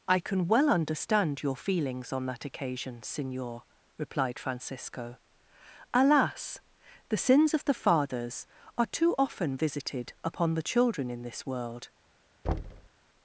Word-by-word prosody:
"I 185 0 +5
can 185 -1 -1
well 255 - +6
understand 160 0 +2
your 135 -2 0
feelings 135 -6 -2
on 130 -1 -2
that 130 -2 -5
occasion, 125 -3 -6
signor," 130 -4 -5 0.4
replied 135 -4 -2
Francisco. 125 -1 -6 0.7
"Alas! 275 +4 +4 0.5
the 215 -4 +1
sins 290 +5 +6
of 310 - +2
the 280 - +3
fathers 135 - +1 0.3
are 235 - +4
too 335 +1 +2
often 175 - 0
visited 140 -4 -3
upon 165 0 0
the 160 0 -1
children 230 - +2
in 120 0 -7
this 120 +2 -8
world. 120 -2 -6
145 Hz, 125 wpm, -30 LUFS, 125-195 Hz, 0.7 s, well